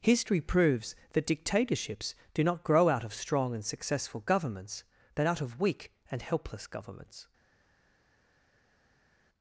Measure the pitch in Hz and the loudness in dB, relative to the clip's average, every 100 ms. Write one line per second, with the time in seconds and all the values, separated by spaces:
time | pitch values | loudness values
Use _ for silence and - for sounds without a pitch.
0 | 214 240 - 185 - 180 165 123 - - | 4 2 2 0 2 4 4 4 -4 -14
1 | - 156 151 156 - 202 247 - - 107 | -2 -2 0 -4 0 0 2 -2 -4 -8
2 | - - _ - 160 175 - 156 175 123 | -10 -12 _ 0 0 0 4 6 6 2
3 | 117 - - 147 127 117 104 - - 143 | -4 -10 -2 0 0 -4 -6 -8 -4 -4
4 | - 117 107 190 156 95 101 - - _ | -4 -8 0 0 0 -6 -10 -14 -16 _
5 | _ - 151 165 131 117 196 - - _ | _ -2 0 0 -6 0 0 0 -12 _
6 | _ 123 - - - 104 - 110 101 95 | _ -8 -2 -4 -4 -12 -10 -10 -10 -16
7 | - - - _ _ _ _ _ _ _ | -16 -20 -20 _ _ _ _ _ _ _
8 | _ _ _ _ _ _ _ _ _ _ | _ _ _ _ _ _ _ _ _ _
9 | _ _ _ _ | _ _ _ _